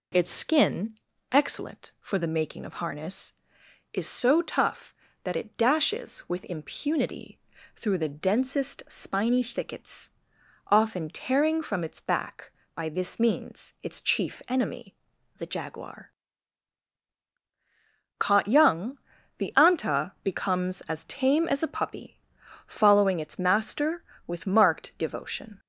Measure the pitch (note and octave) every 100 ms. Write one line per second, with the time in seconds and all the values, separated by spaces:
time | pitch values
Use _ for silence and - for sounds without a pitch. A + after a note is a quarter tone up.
0 | _ F3+ E3+ - - D#4+ F3 D#3+ A3 -
1 | _ _ _ C4 C#4 - - - - _
2 | - F#3+ D#3+ D#3+ D#3 - E3 - E3+ D3
3 | D#3 - - _ _ _ - _ _ -
4 | D#3+ - A#3+ D#4+ E4 - G3 - - _
5 | _ _ F#3 E3+ - - A3+ D#4 - -
6 | - - - F3 - E3 - - C#4+ D#4+
7 | F#3+ C#2+ - - _ - - - - F#3
8 | D#3 D3 F#3 A3+ B3+ C#4+ C4+ - - -
9 | - G3 A3+ B3 B3 - D#3 - - -
10 | - _ _ _ _ _ - G#3+ A3 F3+
11 | D#3+ - - C4 D#4 D#4+ D4+ F#3 E3 -
12 | - E3 - - - _ _ - D#3+ D#3
13 | F3+ - A#3 F3+ - - - _ E3 -
14 | - - E3+ - - C4 F#3+ E2+ - _
15 | _ _ _ _ E3 F3 C#3+ - - -
16 | - _ _ _ _ _ _ _ _ _
17 | _ _ _ _ _ _ _ _ _ _
18 | _ _ - G3+ G3 C4+ D4 E3 G#3 C#4+
19 | _ _ _ _ G3 - D#4+ F4 G#3+ C#3+
20 | E3+ _ G3 - - F#3 F3+ F3+ - D#3+
21 | - - C4 D4 E4 C#4 D4+ - - -
22 | A3+ _ _ _ - - - - G#3 G#3
23 | G3 F3+ D3+ - F3+ G#3 G#3+ - D4+ F4
24 | _ - - F3 - G#3 F#3+ D#3 - _
25 | D#3+ - - - - -